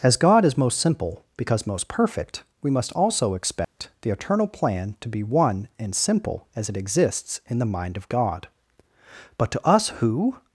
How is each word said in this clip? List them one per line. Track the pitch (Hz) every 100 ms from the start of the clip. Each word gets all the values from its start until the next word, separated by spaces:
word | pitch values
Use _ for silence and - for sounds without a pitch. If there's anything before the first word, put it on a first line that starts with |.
As | 131 120
God | 170 226
is | 175 127
most | 127 -
simple, | - - 82 - _ -
because | - 113 -
most | 95 -
perfect, | - 226 - - - _ _
we | 147
must | 131 117
also | - 208 - 110
expect | 92 - - 85 _ - _
the | 113
eternal | 98 - 208 208
plan | - 135 92 98 104
to | 113
be | 107
one | 104 147 147 98 107 -
and | 107
simple | 90 - 214 - - _
as | - 107
it | 98
exists | 95 156 160 - - - -
in | 120
the | 117
mind | 92 90 95
of | -
God. | 120 113 82 - _ _ _ _ _ - - - -
But | 117
to | - -
us | 214 - -
who | 117 117 240 254 _